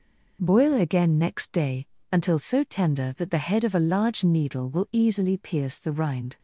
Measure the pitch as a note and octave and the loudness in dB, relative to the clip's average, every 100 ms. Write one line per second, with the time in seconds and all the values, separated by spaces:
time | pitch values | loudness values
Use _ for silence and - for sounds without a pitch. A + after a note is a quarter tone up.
0 | _ _ _ - F3+ G3+ D4 C4+ E3+ F3+ | _ _ _ -4 2 4 4 2 2 2
1 | E3+ D#3 E3 - - F3 C#3+ C3 - - | 2 2 0 -2 -2 -2 -2 -4 -10 -20
2 | _ F3 E3+ D#3+ - C4 D4 - F3 C#3 | _ -2 2 0 2 0 -2 0 0 0
3 | C3 B2+ F3 D#3 D3+ A3 A3 F#3 D#3+ F#3+ | -4 -6 -4 -4 0 -2 0 0 0 0
4 | A3+ A3+ F3 E3 C#3+ C3 B2+ D#3 G3+ A#3 | 0 0 0 2 0 -4 -4 -4 -2 0
5 | A3+ G3+ F#3 F#3+ - D#3 C3+ - D#3+ D3 | 0 2 0 -2 -2 -4 -2 -4 -4 -2
6 | D#3+ B2+ B2 - | -2 -4 -8 -10